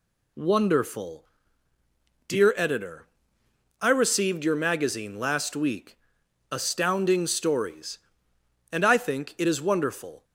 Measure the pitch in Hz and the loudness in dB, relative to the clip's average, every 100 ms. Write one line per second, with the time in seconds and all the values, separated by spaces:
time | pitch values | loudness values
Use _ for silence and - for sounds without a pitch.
0 | _ _ _ - 156 208 208 151 113 113 | _ _ _ -6 0 2 4 2 2 -6
1 | 90 80 _ _ _ _ _ _ _ _ | -10 -12 _ _ _ _ _ _ _ _
2 | _ _ - 190 202 208 165 127 95 80 | _ _ -4 4 4 4 0 -2 -4 -14
3 | - _ _ _ _ _ _ _ 220 269 | -20 _ _ _ _ _ _ _ 2 4
4 | 226 - 190 175 151 151 165 170 139 110 | 2 2 0 0 0 0 0 0 -2 -2
5 | 104 101 131 147 - 147 147 101 - _ | -10 -6 -2 -2 -4 -2 -2 -4 -10 _
6 | _ _ _ _ _ 131 - - 175 190 | _ _ _ _ _ -6 -4 -2 0 0
7 | 185 185 165 - 165 139 98 78 - - | 2 2 0 -2 0 0 -2 -8 -16 -16
8 | _ _ _ _ _ _ _ 165 202 240 | _ _ _ _ _ _ _ 0 4 4
9 | 240 135 147 - 170 143 165 196 139 - | 2 -4 -6 -2 0 0 0 0 0 -4
10 | 90 73 _ | -16 -16 _